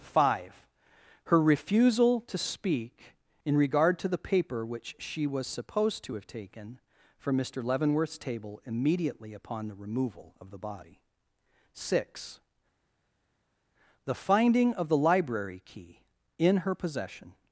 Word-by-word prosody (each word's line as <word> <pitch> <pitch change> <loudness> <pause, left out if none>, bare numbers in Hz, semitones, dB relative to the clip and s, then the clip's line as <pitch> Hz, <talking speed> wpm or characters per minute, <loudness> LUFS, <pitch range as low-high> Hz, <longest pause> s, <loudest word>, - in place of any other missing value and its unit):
Five, - - +1 0.6
Her 170 -1 +6
refusal 230 - +5
to 215 -5 -7
speak 125 - -4 0.3
in 145 -1 +1
regard 150 +5 +4
to - - -2
the 180 -1 -2
paper 165 - -1
which 115 0 -9
she 155 -2 -4
was 135 -3 -3
supposed 210 - -2
to - - -8
have 105 -1 -9
taken 110 +3 -14 0.4
from 135 -2 -1
Mister 130 0 -3
Leavenworth's 150 +5 0
table 110 -6 -9
immediately 125 -2 -2
upon 110 +1 -8
the 105 - -11
removal 100 -4 -6
of 95 +2 -19
the 100 - -14
body. 100 -3 -12 0.7
Six, - - -4 1.7
The - - -3
finding 235 +4 +4
of 175 -7 -4
the 155 - +4
library 120 - +1
key 85 -5 -20 0.4
in 180 +4 +5
her 190 +1 -1
possession. 170 -8 -7
140 Hz, 130 wpm, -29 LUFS, 110-175 Hz, 1.7 s, Her